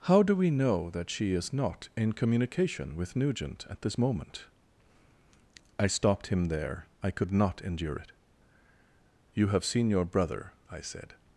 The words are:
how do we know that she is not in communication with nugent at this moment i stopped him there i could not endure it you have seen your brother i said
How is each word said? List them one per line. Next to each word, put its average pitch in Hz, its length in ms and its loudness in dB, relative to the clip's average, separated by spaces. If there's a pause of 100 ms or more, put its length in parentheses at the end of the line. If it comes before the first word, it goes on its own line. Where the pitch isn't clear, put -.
how 196 180 8
do 202 120 4
we 185 140 2
know 123 400 2
that 87 220 -6
she 101 220 0
is 87 200 0
not 127 420 -4
in 110 180 0
communication 117 840 0
with 87 200 -6
nugent 123 540 -4
at - 140 -12
this - 160 -2
moment 120 500 -2 (1300)
i 101 100 2
stopped - 400 2
him 90 180 2
there 78 400 -4 (160)
i 98 80 0
could 90 200 -2
not 98 320 2
endure 82 340 -4
it - 180 -10 (1200)
you 104 140 2
have 95 160 2
seen 117 260 0
your 92 160 2
brother 87 480 -2 (160)
i 78 120 -12
said - 340 -14 (200)